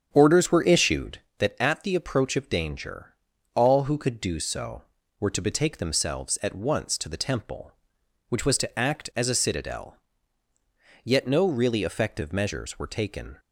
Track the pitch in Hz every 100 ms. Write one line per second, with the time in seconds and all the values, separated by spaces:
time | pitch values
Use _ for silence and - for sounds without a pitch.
0 | _ 143 151 175 170 170 - 170 - 71
1 | - - _ _ 104 - 127 160 202 180
2 | - 139 135 139 - 87 80 69 - 90
3 | - _ _ _ _ - 123 135 139 147
4 | - 117 90 147 - 135 - 113 _ _
5 | _ _ 101 - 98 - 156 - 85 73
6 | 82 65 67 - 101 92 117 139 - -
7 | 160 - - 120 - - - _ _ _
8 | _ _ _ 120 147 - - - 127 151
9 | - - 120 120 - 76 69 58 - _
10 | _ _ _ _ _ _ _ _ _ -
11 | 113 131 123 143 190 123 123 113 85 -
12 | 110 - 76 98 101 65 55 - 73 -
13 | 104 - 58 65 _